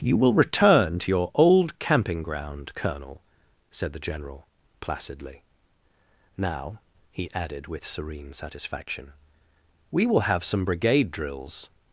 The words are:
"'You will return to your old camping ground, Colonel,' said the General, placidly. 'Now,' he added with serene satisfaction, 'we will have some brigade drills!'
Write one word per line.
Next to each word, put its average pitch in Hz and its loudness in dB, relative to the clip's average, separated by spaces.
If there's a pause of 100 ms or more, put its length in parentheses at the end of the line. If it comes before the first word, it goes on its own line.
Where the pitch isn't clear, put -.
"'You 98 4
will 123 6
return 151 6
to - -2
your 90 2
old 170 6
camping 95 0
ground, 73 -8
Colonel,' 71 -6 (480)
said 80 -6
the 71 -10
General, 71 -10 (320)
placidly. 69 -10 (960)
'Now,' 85 -4 (320)
he 87 -8
added 78 -6
with 80 -8
serene 73 -10
satisfaction, 71 -10 (800)
'we 196 2
will 202 4
have 95 0
some 98 0
brigade 98 2
drills!' 69 -8 (240)